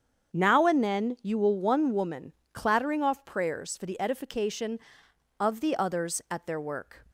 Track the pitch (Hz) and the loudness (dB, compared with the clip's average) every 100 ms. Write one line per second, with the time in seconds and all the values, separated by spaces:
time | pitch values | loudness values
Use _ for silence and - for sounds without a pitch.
0 | _ _ _ 165 190 247 339 302 214 202 | _ _ _ 2 4 6 6 4 2 0
1 | 226 247 196 220 208 196 196 269 302 202 | -2 -4 -4 2 2 2 2 2 2 0
2 | 180 143 160 _ _ - 220 220 277 302 | -2 -6 -12 _ _ -4 2 2 2 0
3 | 285 269 - 202 170 - 175 - 185 185 | 0 -2 -6 -4 -2 -4 -8 -10 -8 -4
4 | 202 262 269 240 208 - 220 226 - - | -4 -4 -6 -4 -4 -4 -6 -6 -12 -20
5 | _ _ _ _ 208 220 311 - 185 175 | _ _ _ _ -2 0 -2 0 0 -2
6 | 170 - - 170 - 160 147 143 - - | -4 -6 -6 -8 -6 -6 -6 -8 -10 -20
7 | - | -20